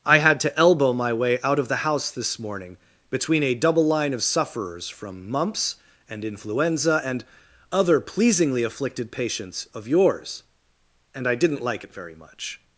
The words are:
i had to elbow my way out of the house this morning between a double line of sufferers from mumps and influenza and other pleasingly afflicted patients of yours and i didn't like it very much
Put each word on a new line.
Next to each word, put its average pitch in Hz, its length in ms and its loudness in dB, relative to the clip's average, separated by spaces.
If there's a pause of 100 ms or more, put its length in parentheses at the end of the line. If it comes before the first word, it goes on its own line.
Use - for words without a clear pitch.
i 151 120 6
had 151 240 4
to - 160 -2
elbow 156 360 6
my 120 200 -2
way 123 300 0
out 139 160 2
of 127 80 -2
the 127 100 -4
house 151 320 -2
this - 300 -8
morning 98 380 -10 (320)
between 151 340 0
a 135 100 0
double 160 320 2
line 151 280 0
of 117 100 -4
sufferers 92 640 -4
from 95 400 -14
mumps 160 460 -4 (340)
and 107 160 -8
influenza 147 800 -2
and 127 180 -6 (480)
other 175 300 6
pleasingly 170 640 2
afflicted 123 480 -4
patients 107 640 -6
of 107 140 -12
yours 135 560 2 (720)
and 127 120 -4
i 123 80 2
didn't 143 260 0
like 117 240 -6
it 95 100 -20
very 85 220 -14
much - 460 -14 (160)